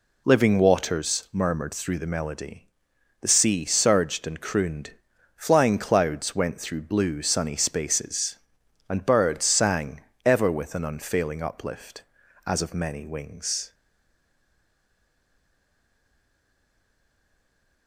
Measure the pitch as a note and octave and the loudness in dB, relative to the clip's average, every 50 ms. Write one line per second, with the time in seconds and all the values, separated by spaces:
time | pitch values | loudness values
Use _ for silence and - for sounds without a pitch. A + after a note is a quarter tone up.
0 | _ _ _ _ _ C3+ C3+ A2+ A#2+ A2 G2+ F#2+ F#2+ F#2+ F2+ F2 - - F2+ D#2+ | _ _ _ _ _ 4 6 6 6 4 6 6 6 6 6 4 2 -4 -4 -4
1 | D2+ - - - - _ - F#2+ F#2+ F2 E2+ D#2 C#2+ D2+ - - - - F2+ D#2+ | -2 -4 -4 -6 -6 _ -4 -2 0 0 0 -2 -4 -6 -8 -8 -6 -4 -4 -4
2 | D#2+ E2+ E2+ E2 D#2 D#2 D2+ D2 C#2+ C#2+ - - _ _ _ _ _ _ _ _ | -4 -4 -4 -4 -4 -6 -8 -10 -12 -12 -14 -18 _ _ _ _ _ _ _ _
3 | _ _ _ _ - G2+ - - - A2+ G2+ F2 D#2 - - - - A#2 G#2 F#2+ | _ _ _ _ 0 2 2 4 4 2 0 0 -2 -2 -2 2 4 6 4 4
4 | E2+ D2+ - - - D#2+ D#2+ - - - - G#2+ F#2+ E2+ D#2 D2+ D2 - - _ | 2 0 -4 -8 -8 -10 -10 -10 -10 -2 -2 0 0 0 -4 -8 -12 -14 -18 _
5 | _ _ _ _ _ _ _ _ - - D#3+ D#3 C3+ A#2 G#2 F#2+ - - A#2 G2 | _ _ _ _ _ _ _ _ 2 4 6 6 6 4 2 0 2 4 4 4
6 | F2 D#2+ D2+ D2 - - - F#2+ F2+ E2+ D#2 - - - E2+ D#2+ D#2 D#2+ G2+ G#2 | 4 2 0 -4 -6 -6 -2 0 -2 -2 -2 -8 -10 -8 -8 -8 -6 -2 -2 0
7 | G2 F2 D#2 D2 D2+ - - F#2 E2 D#2 D2 - - - - D#2+ D2+ D2+ - - | 0 0 -2 -4 -2 -2 -2 0 -2 -4 -4 -4 -4 -2 -2 -4 -2 -2 -4 -4
8 | - - - - - - - _ _ _ _ _ _ _ _ _ _ _ F#2+ F#2+ | -4 -6 -6 -6 -6 -6 -8 _ _ _ _ _ _ _ _ _ _ _ -6 -2
9 | F#2 - B2+ A#2 F#2+ E2 D2+ - - - - - A2+ G2+ F#2 E2 D2+ C#2 C#2 - | 2 4 4 4 4 2 0 0 0 0 2 2 2 2 2 0 -4 -8 -12 -16
10 | - _ _ _ _ B2 B2+ A#2+ A2 F#2 E2 D2 C#2+ - - F2+ E2 D#2 D2+ D2+ | -20 _ _ _ _ 2 4 4 4 0 0 -2 -6 -6 -6 -6 -6 -6 -8 -8
11 | - - - F2+ E2 D2+ D2+ D#2+ E2 D#2 - - - D2+ - - - - - - | -6 -2 -2 0 0 -2 -4 -6 -6 -6 -8 -8 -10 -10 -10 -10 -16 -20 -20 -20
12 | _ _ _ _ _ _ _ _ _ - F#2+ - E2+ D#2+ - F2 E2+ D#2+ C#2+ C#2+ | _ _ _ _ _ _ _ _ _ -4 -2 -2 -4 -4 -4 -6 -6 -4 -6 -8
13 | D2 D#2 D#2 D2+ C#2+ D2 - E2+ - - - - - - _ _ _ _ _ _ | -10 -10 -10 -10 -10 -12 -16 -10 -8 -6 -6 -6 -8 -12 _ _ _ _ _ _
14 | _ _ _ _ _ _ _ _ _ _ _ _ _ _ _ _ _ _ _ _ | _ _ _ _ _ _ _ _ _ _ _ _ _ _ _ _ _ _ _ _
15 | _ _ _ _ _ _ _ _ _ _ _ _ _ _ _ _ _ _ _ _ | _ _ _ _ _ _ _ _ _ _ _ _ _ _ _ _ _ _ _ _
16 | _ _ _ _ _ _ _ _ _ _ _ _ _ _ _ _ _ _ _ _ | _ _ _ _ _ _ _ _ _ _ _ _ _ _ _ _ _ _ _ _
17 | _ _ _ _ _ _ _ _ _ _ _ _ _ _ _ _ _ | _ _ _ _ _ _ _ _ _ _ _ _ _ _ _ _ _